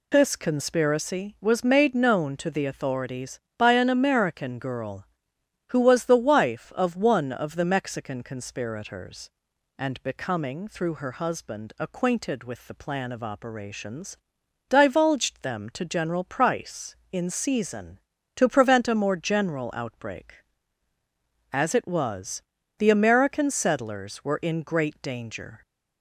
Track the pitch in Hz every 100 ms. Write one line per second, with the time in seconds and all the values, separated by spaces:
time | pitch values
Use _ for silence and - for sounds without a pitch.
0 | _ 285 285 - - 147 - 170 151 151
1 | - 185 202 - 202 226 247 269 294 247
2 | 247 202 143 139 165 147 139 - 139 131
3 | 127 127 131 - _ _ 233 247 247 254
4 | 277 262 185 - 131 123 131 120 107 98
5 | - _ _ _ _ _ _ 254 247 247
6 | - 247 247 285 143 113 - - 185 175
7 | 226 202 139 127 151 165 175 190 - 165
8 | - 127 - 131 - - 117 110 107 95
9 | 92 - - _ _ _ _ - 139 123
10 | 135 - - 180 139 143 208 - 175 151
11 | 135 123 165 165 - 107 110 - 156 -
12 | 247 233 - 135 120 120 - 120 - 139
13 | 123 120 113 104 117 110 101 101 104 131
14 | 202 - _ _ _ _ _ 262 285 311
15 | 311 294 - _ 131 113 104 - 175 175
16 | 160 175 180 - 240 113 - - - _
17 | _ 185 180 - - 254 180 110 87 98
18 | _ _ _ - 254 277 254 254 240 220
19 | 196 185 - 208 196 139 120 - 117 _
20 | 110 90 - - _ _ _ _ _ _
21 | _ _ _ _ _ 135 160 - - 175
22 | 127 98 95 - _ _ _ _ 214 214
23 | 214 247 277 - 285 - 196 151 110 104
24 | 98 - 143 151 165 165 147 165 151 -
25 | 143 123 113 - - 113 _ _ _ _